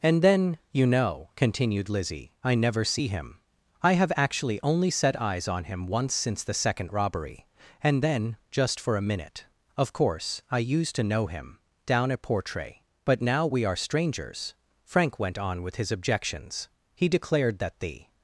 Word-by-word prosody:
"And 165 +2 +5
then, 190 -3 +6
you 130 -2 +4
know," 125 -1 +2
continued 110 -6 +1
Lizzie, 85 - -4
"I 125 -1 +3
never 115 -1 +2
see 140 +6 +1
him. 95 - -7 0.4
I 175 +1 +7
have 185 0 +4
actually 140 -6 +1
only 170 +5 +3
set 135 -7 +2
eyes 95 -6 -2
on 90 -1 -3
him 90 +1 -7
once 115 +8 0
since 110 -5 -1
the - - -4
second - - 0
robbery, 100 -2 -3 0.4
and 145 -3 +4
then 115 -8 0
just 130 -2 +1
for 120 -3 0
a 100 0 -2
minute. 100 -7 -5 0.3
Of - - +1
course, - - 0
I 125 - +1
used 150 +7 0
to 120 - +1
know 110 +1 +1
him, - - -11 0.3
down 130 +1 +3
at 125 - -3
Portray, - - -4 0.2
but 130 -3 +3
now 135 +7 +3
we 130 -6 +1
are 95 - 0
strangers." 150 - -2 0.3
Frank 170 -9 +2
went 95 -2 -3
on 90 -3 -4
with 90 +1 -8
his 115 -5 -3
objections. 90 - -2 0.3
He 180 -1 +2
declared 145 - +2
that - - -5
the - - -8
120 Hz, 180 wpm, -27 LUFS, 100-145 Hz, 0.4 s, I